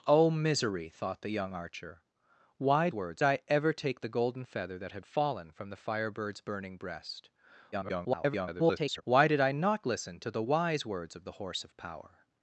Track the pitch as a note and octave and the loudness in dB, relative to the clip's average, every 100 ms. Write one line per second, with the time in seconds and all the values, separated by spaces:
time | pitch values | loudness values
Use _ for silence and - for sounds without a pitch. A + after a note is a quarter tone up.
0 | - D3+ E3 D#3+ D#3 D3 A#2 F#2 E2 - | 6 6 6 4 2 2 0 -2 -6 -4
1 | G2 F#2 G#2+ G#2+ F#2+ F2+ E2+ - E2 E2 | -4 -4 -4 -4 -4 -6 -8 -10 -14 -16
2 | _ _ _ _ _ _ C3+ C#3+ F3 G#2+ | _ _ _ _ _ _ 2 4 2 -2
3 | F2+ E2 C#3+ C#3 - D3 D#3 D3+ C#3+ - | -6 2 2 2 2 4 4 0 -2 -2
4 | A#2 A#2+ A#2+ B2 B2 A2+ F2+ F#2 F#2 G2+ | -4 0 0 -2 -8 -6 -6 -8 -8 -10
5 | F2 - D3 A2 E2 - G2 G2 - G#2+ | -4 0 0 0 -10 -12 -12 -10 -4 -2
6 | A2 G#2+ G#2 G2+ - G2+ F#2+ F#2 F#2 D#2+ | -2 -2 -6 -6 -8 -6 -8 -10 -10 -8
7 | - - - _ _ - - G2+ G2 F#2 | -10 -14 -18 _ _ -20 -6 -6 -2 -4
8 | F2+ B2+ C#3+ G#2+ F2+ F2 E3 F2+ C#3+ - | -2 0 0 0 -4 2 2 4 -2 -4
9 | - B2+ D3+ D3 C3+ C#3 F#3+ G#3+ C3 G#2 | 4 6 6 4 2 2 0 0 -2 -2
10 | - E2+ A#2 A2 A2 D#3 E3+ D3+ A2+ F#2+ | -6 -8 -6 -4 0 2 2 -2 -2 -6
11 | E2+ F2 F#2 - F#2+ - - - F2 D#2+ | -6 -12 -14 -10 -8 -8 -10 -14 -12 -12
12 | - _ _ _ | -16 _ _ _